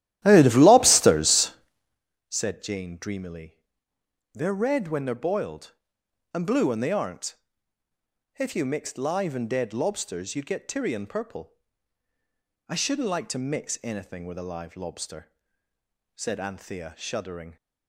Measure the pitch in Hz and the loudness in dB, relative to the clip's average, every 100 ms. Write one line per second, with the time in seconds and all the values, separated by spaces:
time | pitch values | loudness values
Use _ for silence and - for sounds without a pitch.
0 | _ _ 196 202 131 113 165 247 - - | _ _ 8 10 10 10 10 10 8 6
1 | - 78 78 - - - _ _ _ _ | 6 6 4 2 2 -6 _ _ _ _
2 | _ _ _ - 107 87 - 98 90 87 | _ _ _ -6 -4 -6 -8 -8 -8 -10
3 | 104 98 90 85 80 _ _ _ _ _ | -8 -8 -10 -12 -16 _ _ _ _ _
4 | _ _ _ - 170 196 240 285 170 151 | _ _ _ -6 -6 -2 -2 -2 -2 -4
5 | 135 117 165 202 110 78 - _ _ _ | -4 -4 -2 -4 -6 -12 -18 _ _ _
6 | _ _ _ 170 175 277 170 113 131 202 | _ _ _ -6 -2 0 0 0 -2 -2
7 | 104 87 - - _ _ _ _ _ _ | -4 -8 -14 -14 _ _ _ _ _ _
8 | _ _ _ - 269 190 131 147 - - | _ _ _ -8 -6 -4 -4 -4 -8 -6
9 | 139 185 185 131 113 127 113 113 175 208 | -4 -2 -4 -4 -4 -2 -2 -2 -4 -4
10 | - 87 92 147 139 190 - 277 226 110 | -10 -10 -8 -10 -8 -10 -6 -6 -4 -6
11 | 101 208 233 - - _ _ _ _ _ | -6 -8 -8 -14 -16 _ _ _ _ _
12 | _ _ _ _ _ _ - 175 - 277 | _ _ _ _ _ _ -10 -6 -4 -2
13 | 233 175 117 127 131 147 - - 117 104 | -2 -4 -4 -6 -4 -6 -6 -10 -8 -8
14 | 92 92 87 87 90 85 82 92 90 80 | -10 -12 -10 -10 -10 -10 -12 -10 -10 -10
15 | - 80 - _ _ _ _ _ _ _ | -14 -14 -20 _ _ _ _ _ _ _
16 | _ - - 101 98 92 - 95 80 - | _ -10 -8 -6 -8 -10 -12 -12 -12 -12
17 | - 113 92 87 82 78 _ _ | -8 -8 -8 -12 -14 -20 _ _